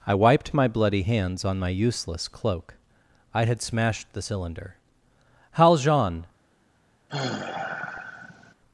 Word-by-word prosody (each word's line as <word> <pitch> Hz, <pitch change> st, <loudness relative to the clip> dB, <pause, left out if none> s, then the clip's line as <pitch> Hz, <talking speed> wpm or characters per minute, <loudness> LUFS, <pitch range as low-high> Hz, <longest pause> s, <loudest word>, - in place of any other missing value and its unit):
I 100 Hz, -, +3 dB
wiped 115 Hz, +9 st, +5 dB
my 135 Hz, -4 st, +4 dB
bloody 105 Hz, -4 st, +1 dB
hands 95 Hz, -3 st, -1 dB
on 95 Hz, -1 st, -2 dB
my 90 Hz, -1 st, -2 dB
useless 110 Hz, +5 st, -2 dB
cloak. -, -, -5 dB, 0.6 s
I 115 Hz, -, +2 dB
had 115 Hz, -1 st, 0 dB
smashed 115 Hz, -3 st, -2 dB
the 100 Hz, -, -8 dB
cylinder. 90 Hz, -4 st, -8 dB, 0.8 s
"Haljan!" 145 Hz, -, +5 dB
110 Hz, 105 wpm, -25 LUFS, 95-120 Hz, 0.8 s, wiped